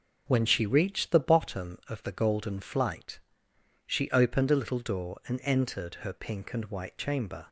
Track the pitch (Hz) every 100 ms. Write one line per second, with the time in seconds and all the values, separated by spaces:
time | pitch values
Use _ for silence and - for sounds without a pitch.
0 | _ _ - 120 113 - 104 135 190 -
1 | - 160 - 160 - 98 90 87 - 110
2 | - 92 110 107 104 95 - 139 120 80
3 | - - _ _ _ _ _ _ - -
4 | 143 127 123 - 135 147 117 123 120 95
5 | 87 95 - 127 143 131 127 - 87 -
6 | 101 - - 101 92 120 101 101 92 -
7 | - 143 101 82 -